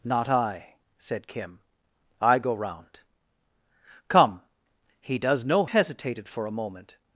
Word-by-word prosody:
"Not 120 0 -1
I," 115 -9 -1 0.2
said - - -6
Kim". 90 +1 -11 0.6
"I 125 +1 +5
go 125 -2 -2
round." 90 -7 -10 1.1
"Come. 90 -3 +6 0.6
He 130 -1 -5
does 130 -1 +1
no 190 +8 +3
hesitated 140 - 0
for 110 +1 -6
a - - -8
moment. 105 -4 -9
120 Hz, 125 wpm, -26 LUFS, 100-130 Hz, 1.1 s, Come